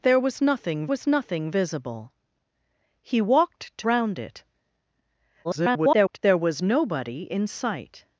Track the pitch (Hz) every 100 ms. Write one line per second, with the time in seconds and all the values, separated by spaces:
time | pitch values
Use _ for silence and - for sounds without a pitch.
0 | 262 254 262 - 285 269 175 151 151 277
1 | 190 196 - 165 156 196 180 151 127 113
2 | 113 _ _ _ _ _ _ _ _ _
3 | - 233 202 269 339 _ - - 226 240
4 | 226 170 113 - _ _ _ _ _ _
5 | _ _ _ _ 165 151 175 151 160 214
6 | 196 - 202 180 170 143 185 262 269 147
7 | 123 127 185 196 208 - 240 156 80 -
8 | _